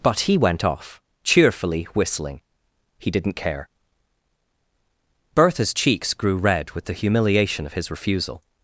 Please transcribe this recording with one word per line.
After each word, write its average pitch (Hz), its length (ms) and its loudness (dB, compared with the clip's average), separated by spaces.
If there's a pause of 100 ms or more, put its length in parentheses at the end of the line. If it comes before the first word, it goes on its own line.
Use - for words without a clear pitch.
But 117 180 2
he 196 160 2
went 92 260 2
off, - 380 -4 (220)
cheerfully 92 600 2 (100)
whistling. 76 460 -4 (580)
He - 120 -4
didn't 95 240 -2
care. 73 340 -8 (1700)
Bertha's 156 380 4
cheeks - 440 0
grew 98 220 0
red 90 340 0
with - 140 -10
the - 80 -6
humiliation 104 760 0
of - 80 -14
his - 180 -6
refusal. 90 520 -4 (200)